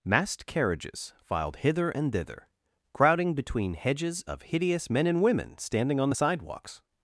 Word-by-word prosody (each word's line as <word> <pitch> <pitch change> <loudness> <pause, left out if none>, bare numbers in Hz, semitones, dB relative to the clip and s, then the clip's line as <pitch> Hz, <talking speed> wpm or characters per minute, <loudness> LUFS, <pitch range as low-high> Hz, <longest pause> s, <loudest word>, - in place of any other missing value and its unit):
Massed - - +1
carriages - - -3
filed 75 -2 -4
hither 170 +4 +1
and 145 0 -1
thither, 105 - -6 0.5
crowding 170 +2 +5
between 115 - -3
hedges 170 - -2
of - - -10
hideous 175 -3 -1
men 140 +8 +3
and 170 +1 +2
women 230 +2 +2
standing 135 +4 0
on 135 +1 +2
the 140 - +3
sidewalks. 150 +5 -2
150 Hz, 155 wpm, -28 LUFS, 130-170 Hz, 0.5 s, crowding